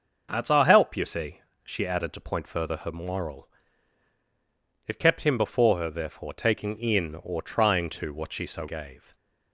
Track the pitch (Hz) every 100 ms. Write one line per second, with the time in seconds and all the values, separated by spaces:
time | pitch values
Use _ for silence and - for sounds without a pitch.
0 | _ _ - 113 120 147 135 208 - 101
1 | 82 85 76 - _ _ - - 92 90
2 | 82 - - 85 - 85 80 78 - 82
3 | 90 92 82 69 - _ _ _ _ _
4 | _ _ _ _ _ _ _ _ - -
5 | 160 - 156 123 113 - 117 90 82 80
6 | 78 - 76 - 117 110 104 107 117 104
7 | 82 78 - 85 - - 107 92 85 -
8 | 80 73 78 - 87 - 78 80 71 67
9 | _ _ _ _ _